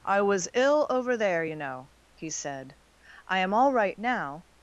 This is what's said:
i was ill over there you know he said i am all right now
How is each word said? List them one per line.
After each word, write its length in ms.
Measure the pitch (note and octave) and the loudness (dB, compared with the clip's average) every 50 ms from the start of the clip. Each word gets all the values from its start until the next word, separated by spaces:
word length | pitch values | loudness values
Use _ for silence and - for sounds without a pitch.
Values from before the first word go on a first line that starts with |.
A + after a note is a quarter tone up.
| _ | _
i 180 | - G3 G3+ | 2 2 2
was 280 | G#3 G3+ G3+ F#3+ F3 - - | 4 2 2 0 -2 -2 0
ill 320 | A#3+ C4 C#4 D4 D4+ C#4+ - | 2 4 4 4 4 2 2
over 260 | B3+ B3+ B3 B3 B3 | 0 -2 0 -2 -2
there 300 | A3 A3 G3 F3 E3 | 0 0 0 2 0
you 140 | E3 D#3+ D#3 | -2 -2 -6
know 320 | D#3 D3 C3+ C3 B2+ C3 - _ _ _ _ _ | -6 -8 -8 -8 -10 -14 -18 _ _ _ _ _
he 160 | - D#3+ D#3+ | -12 -10 -10
said 460 | D3+ - - D3 C#3 C3+ C3 C3+ - _ _ _ _ _ _ - - - - | -10 -8 -8 -8 -8 -8 -12 -14 -18 _ _ _ _ _ _ -20 -20 -20 -6
i 120 | - F#3 F#3+ | -2 0 0
am 140 | F#3 F#3 | 2 2
all 200 | G3+ A3+ C4 C#4+ | 4 4 4 4
right 260 | C4 A#3+ G#3 F#3+ - - | 4 2 2 2 -2 -4
now 460 | G#3+ B3 B3 G#3 D#3 C#3 C#3+ E3 - _ _ _ | -4 -4 -2 -2 -4 -6 -8 -12 -16 _ _ _